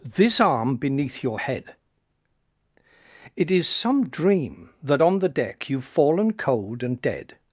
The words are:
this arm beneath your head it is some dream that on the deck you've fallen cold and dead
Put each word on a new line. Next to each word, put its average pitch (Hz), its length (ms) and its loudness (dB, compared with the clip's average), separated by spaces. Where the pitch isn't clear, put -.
this 214 380 2
arm 135 360 2
beneath 139 440 -4
your 110 200 -4
head - 360 -8
it 165 160 0
is 180 160 2
some 254 400 0
dream 135 600 0
that 143 220 2
on 185 180 4
the 185 100 0
deck 135 440 -4
you've 135 140 -4
fallen 170 480 2
cold 120 500 -4
and 123 180 -4
dead - 360 -6